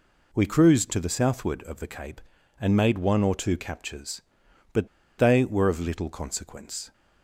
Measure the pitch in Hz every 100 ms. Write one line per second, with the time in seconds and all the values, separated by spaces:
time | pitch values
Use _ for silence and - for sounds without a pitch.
0 | _ _ _ - 101 - 165 135 - 104
1 | 85 - 127 123 90 67 - 78 78 -
2 | 71 - - _ _ _ 98 104 110 95
3 | 92 104 98 90 - 85 - 82 - 71
4 | 71 - _ _ _ _ _ 110 92 _
5 | _ - 120 127 127 104 95 82 85 82
6 | 80 - 73 - 80 76 69 - - _
7 | _ _